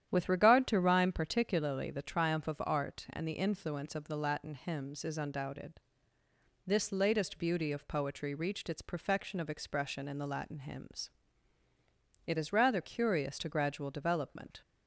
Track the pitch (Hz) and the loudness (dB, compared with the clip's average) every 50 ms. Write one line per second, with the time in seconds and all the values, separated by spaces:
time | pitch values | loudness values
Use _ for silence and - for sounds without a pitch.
0 | _ _ - 180 - - 185 175 214 220 240 269 262 - 240 190 180 180 180 185 | _ _ 0 2 2 2 4 8 10 10 10 8 6 4 2 4 6 6 6 6
1 | 180 185 175 - 160 - - 233 233 - - 165 151 147 135 131 135 - 147 143 | 4 4 2 0 -2 0 2 0 2 2 2 2 2 0 0 -2 -4 -4 -4 -6
2 | - - - 175 165 160 160 156 - - 151 - - - 156 147 139 151 - - | -8 -4 0 2 2 2 2 0 0 -4 -4 -2 0 0 0 0 0 -2 -6 -10
3 | - - - - 160 160 156 - 185 208 208 - - 156 147 143 143 - - 156 | -14 -8 -6 -4 -4 -4 -2 0 0 0 0 -2 -4 -4 -4 -4 -6 -4 -6 -8
4 | 147 - 156 151 151 147 147 - - 165 151 - - 180 165 147 135 139 147 - | -6 -4 -4 -2 0 0 0 -2 -4 -10 -12 -8 -6 -4 -4 -4 -4 -6 -8 -6
5 | - 160 151 156 147 143 139 143 139 135 139 - - 156 - - _ _ _ _ | -6 -4 -4 -4 -4 -4 -4 -4 -4 -4 -6 -8 -12 -12 -14 -18 _ _ _ _
6 | _ _ _ _ _ _ _ _ _ _ _ _ _ 185 196 214 - - 196 190 | _ _ _ _ _ _ _ _ _ _ _ _ _ 0 2 2 2 0 0 2
7 | 190 208 220 214 185 - - - 165 170 175 170 160 151 143 143 - - - 151 | 4 4 4 2 0 -2 -4 -2 0 0 2 2 0 -2 -2 -4 -6 -4 -2 -2
8 | 143 139 - - - 143 143 156 165 185 208 - - - 160 - - - - 165 | -2 -2 -4 -4 -4 -4 -2 -2 -2 -4 -4 -4 -4 -6 -6 -6 -6 -8 -8 -4
9 | - - 196 196 - - - 180 160 160 156 - - - - 143 143 - - - | 0 0 0 0 0 -4 -4 -4 -4 -4 -6 -8 -6 -4 -2 -2 -2 -2 -4 -6
10 | 139 143 143 143 143 143 139 135 139 - - 143 131 143 - - - - - - | -6 -6 -4 -4 -4 -4 -4 -4 -4 -6 -10 -10 -8 -8 -10 -10 -12 -12 -10 -10
11 | - - _ _ _ _ _ _ _ _ _ _ _ _ _ _ _ _ _ _ | -10 -10 _ _ _ _ _ _ _ _ _ _ _ _ _ _ _ _ _ _
12 | _ _ - _ _ - 165 160 151 - - 208 240 262 233 180 - - - - | _ _ -20 _ _ -4 -2 -2 -2 0 2 4 4 4 4 0 -4 -4 -2 0
13 | 233 226 196 156 135 - - - - 156 - 156 143 143 143 - 143 139 - 143 | 0 2 2 2 0 -2 -6 -6 -8 -2 0 2 2 2 0 -4 -8 -6 -6 -2
14 | 143 165 175 165 139 - _ - - - - - - _ _ _ _ | 0 0 0 0 -2 -4 _ -16 -16 -14 -16 -20 -20 _ _ _ _